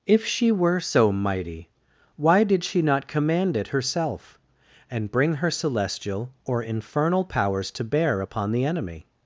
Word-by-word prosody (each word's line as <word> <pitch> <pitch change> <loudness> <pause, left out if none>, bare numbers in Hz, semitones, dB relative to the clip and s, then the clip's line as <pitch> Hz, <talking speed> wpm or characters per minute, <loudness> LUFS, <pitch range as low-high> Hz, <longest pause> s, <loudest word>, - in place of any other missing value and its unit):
If 220 +2 +5
she 230 +2 +2
were 180 -3 +2
so 115 - +4
mighty, 90 -4 -4 0.5
why 165 +7 +5
did 195 -4 +1
she 180 - 0
not 140 -4 +1
command 165 +4 +1
it 100 - -2
herself 140 +4 -3 0.5
and 110 -4 -5
bring 145 +6 +2
her 170 +3 0
celestial, 115 - -3
or 120 -2 -1
infernal, 150 - -1
powers 95 - -1
to 125 - -5
bear 145 -4 +1
upon 100 +2 -4
the 125 +2 +1
enemy? 135 - -4
135 Hz, 155 wpm, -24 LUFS, 105-170 Hz, 0.5 s, If